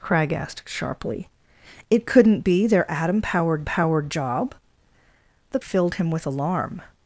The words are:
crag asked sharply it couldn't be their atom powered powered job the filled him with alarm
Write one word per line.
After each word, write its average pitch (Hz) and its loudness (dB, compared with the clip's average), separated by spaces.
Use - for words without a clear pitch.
crag 156 0
asked - -8
sharply - -8
it 233 2
couldn't 214 6
be 185 2
their 208 2
atom 165 -2
powered 165 -2
powered 156 -2
job 143 -4
the 262 -2
filled 180 -2
him 165 -2
with 160 -4
alarm 151 -4